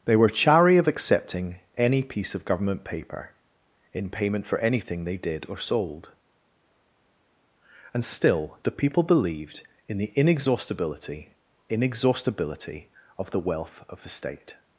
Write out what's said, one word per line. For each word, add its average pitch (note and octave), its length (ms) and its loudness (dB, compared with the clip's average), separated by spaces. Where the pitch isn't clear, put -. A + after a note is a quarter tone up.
They A#2 100 4
were A2 140 6
chary F3 480 6
of E3+ 100 4
accepting F#2 720 0
any B2+ 240 2
piece G#2+ 320 -2
of F2+ 120 -8
government G2 380 -2
paper - 520 -10
in G2+ 160 -6
payment G2+ 380 -4
for G2 100 0
anything G#2 460 -2
they F2+ 140 -4
did E2 300 -6
or G2 100 -10
sold, F2 540 -4
and B2 100 -2
still E2 600 2
the - 100 0
people C#3+ 300 0
believed F2+ 600 0
in G#2 100 -6
the G#2 180 -4
inexhaustibility G#2 1160 0
inexhaustibility A2 1200 -2
of F#2+ 120 -6
the G2 100 -2
wealth E2 500 -6
of - 120 -16
the - 60 -12
state. - 480 -6